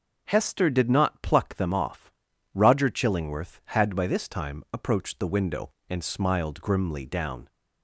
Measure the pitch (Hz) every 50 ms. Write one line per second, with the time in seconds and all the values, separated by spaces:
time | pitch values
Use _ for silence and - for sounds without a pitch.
0 | _ _ _ _ _ - - 214 - - - - 190 156 127 127 123 117 123 143
1 | 151 - _ _ - - 160 135 - _ - - 98 87 95 95 80 - - -
2 | - - _ _ _ _ _ _ _ _ _ 95 104 117 139 139 143 123 - -
3 | - 113 98 87 80 76 73 76 85 - - - _ - - 110 104 104 92 92
4 | 90 92 147 214 - - - 90 76 71 71 73 - _ - 117 - - 113 95
5 | - - - _ 95 85 92 101 98 87 78 64 53 - _ _ _ _ 90 87
6 | - - - - 98 92 92 90 82 78 73 - - - 98 95 95 85 76 71
7 | 65 65 - 87 80 71 64 60 - _ _ _ _ _ _ _